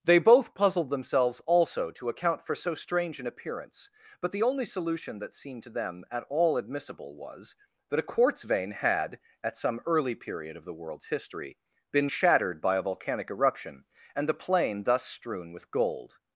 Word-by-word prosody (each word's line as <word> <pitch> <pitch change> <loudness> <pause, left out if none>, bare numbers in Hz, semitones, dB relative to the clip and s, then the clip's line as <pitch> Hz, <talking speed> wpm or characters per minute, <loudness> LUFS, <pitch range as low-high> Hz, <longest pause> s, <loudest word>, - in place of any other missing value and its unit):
They 175 0 +9
both 235 +8 +8
puzzled 185 -6 +3
themselves 130 -2 +1
also 170 - +3
to 120 - -6
account 170 +7 0
for - - -3
so 175 - -2
strange 175 +1 -2
an - - -6
appearance; 405 - -8 0.3
but 180 - -2
the 200 - -3
only 255 +2 +2
solution 165 - -4
that 105 - -8
seemed 130 -5 -10
to 120 - -14
them 90 -4 -5
at 120 0 -4
all 160 +2 +3
admissible 135 - -5
was, - - -11 0.4
that - - +2
a - - -7
quartz - - +3
vein 95 +3 0
had, 100 - 0 0.2
at - - -3
some 115 - -2
early 155 -7 +2
period 80 -6 -9
of 85 - -15
the - - -9
world's 80 -1 -11
history, 70 - -6 0.3
been 145 0 +4
shattered 140 - +3
by 95 0 +3
a 95 - 0
volcanic 95 -1 -4
eruption, 70 -2 0 0.3
and 145 +1 -2
the - - +3
plain 170 - +1
thus 125 +4 +3
strewn 90 -7 -3
with 85 - -16
gold. - - -2
140 Hz, 185 wpm, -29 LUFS, -, 0.4 s, They